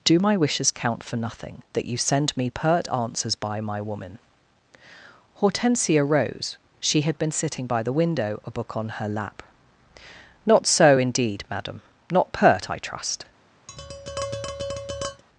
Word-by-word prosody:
"Do 165 +1 +7
my 210 +2 +3
wishes 140 -4 +3
count 120 -2 -3
for 120 - -6
nothing, 115 -1 -9
that - - -2
you 120 - -5
send 140 +3 +2
me 125 -1 -2
pert 160 +7 +1
answers 115 -3 -1
by 105 +1 -6
my 105 -1 -5
woman?" 105 -3 -10 1.2
Hortensia 205 -7 +3
rose. 145 -1 0 0.2
She 155 - +3
had 160 +1 -1
been 155 -1 -1
sitting 135 -4 -3
by 115 -2 -1
the 125 - -2
window, 150 -9 0
a 120 - -10
book 115 -2 -8
on 110 0 -4
her 110 -1 -6
lap. 105 -1 -7 1.0
"Not - - +6
so, 140 -3 +8
indeed, 125 -5 0
madam. - - -8 0.3
Not - - +2
pert, - - +4
I - - -4
trust. - - -5
125 Hz, 145 wpm, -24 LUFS, 110-155 Hz, 1.2 s, so